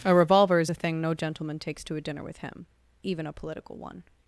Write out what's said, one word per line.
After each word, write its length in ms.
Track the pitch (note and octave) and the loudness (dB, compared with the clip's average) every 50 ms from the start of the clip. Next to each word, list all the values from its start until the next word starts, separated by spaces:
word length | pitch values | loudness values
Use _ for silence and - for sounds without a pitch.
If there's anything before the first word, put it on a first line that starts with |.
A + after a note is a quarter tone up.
| - | 4
A 120 | G3 F3+ | 6 6
revolver 440 | F3+ E3+ D#3 F#3+ G3 G3+ F#3 F3+ E3+ | 6 8 8 8 6 8 6 4 2
is 120 | E3 D#3+ | 2 0
a 60 | E3+ | -2
thing 260 | - - E3+ D#3+ D#3+ | -4 -2 -4 -2 -2
no 120 | D#3+ D#3+ | -2 -2
gentleman 460 | E3 D#3 D#3+ D#3 D#3 - D#3 D3+ D3+ D#3 | -2 -2 -4 -6 -6 -6 -8 -8 -8 -8
takes 240 | - E3 D3+ - - | -8 -10 -10 -10 -10
to 120 | - D#3+ | -8 -8
a 40 | D3+ | -8
dinner 220 | D3+ D#3+ D3 D3 | -6 -8 -10 -8
with 160 | D#3 - D#3 - | -10 -12 -12 -12
him, 280 | - - - - E3+ _ _ _ _ _ _ _ | -12 -14 -12 -14 -20 _ _ _ _ _ _ _
even 240 | - G3 F#3 D#3+ D#3 | -6 -6 -4 -4 -6
a 60 | D3 | -10
political 440 | D3+ - - D#3 D#3 - _ - - | -10 -10 -10 -10 -10 -12 _ -16 -16
one." 280 | - - - - F3+ F3 _ _ _ _ | -14 -14 -14 -16 -16 -20 _ _ _ _